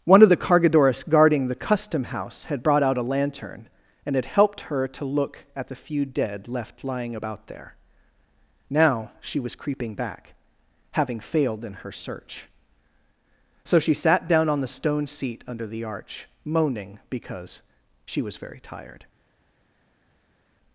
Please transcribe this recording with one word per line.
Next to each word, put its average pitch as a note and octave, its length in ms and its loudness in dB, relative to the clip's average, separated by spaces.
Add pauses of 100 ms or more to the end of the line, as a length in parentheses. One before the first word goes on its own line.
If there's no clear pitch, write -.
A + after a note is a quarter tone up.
One G3 200 10
of G#3 60 10
the - 80 6
Cargadores D#3+ 680 4
guarding D3+ 400 6
the B2+ 80 -2
Custom D#3 500 -2
House G#2+ 400 -10
had C3+ 180 -4
brought D3 180 4
out C3+ 160 2
a B2 60 -2
lantern, B2 680 -4 (340)
and C#3 120 -4
had C3 100 0
helped - 360 2
her C3+ 260 -2
to C3+ 180 -10
look C#3 400 -4 (100)
at C3 140 -8
the D#3+ 80 -10
few C#3+ 300 -4
dead G#2+ 420 -4
left A#2+ 380 -8
lying B2 320 -6
about A2 320 -10
there. - 300 -16 (920)
Now C3+ 520 2
she - 180 -6
was A#2+ 160 -4
creeping A#2 400 -8
back, - 400 -8 (560)
having B2 280 -2
failed A#2 460 -2
in G2 80 -10
her F#2+ 200 -12
search. - 540 -12 (1160)
So F3 140 4
she D3+ 160 2
sat E3 340 2
down D#3+ 220 4
on C#3+ 100 0
the C3 60 -2
stone D3 400 -2
seat B2 400 -8
under A#2 200 -8
the A2+ 160 -8
arch, - 460 -10 (160)
moaning, B2+ 540 -2 (100)
because G2 540 -10 (420)
she - 160 -4
was G#2+ 140 -6
very - 240 -14
tired. - 460 -16 (1700)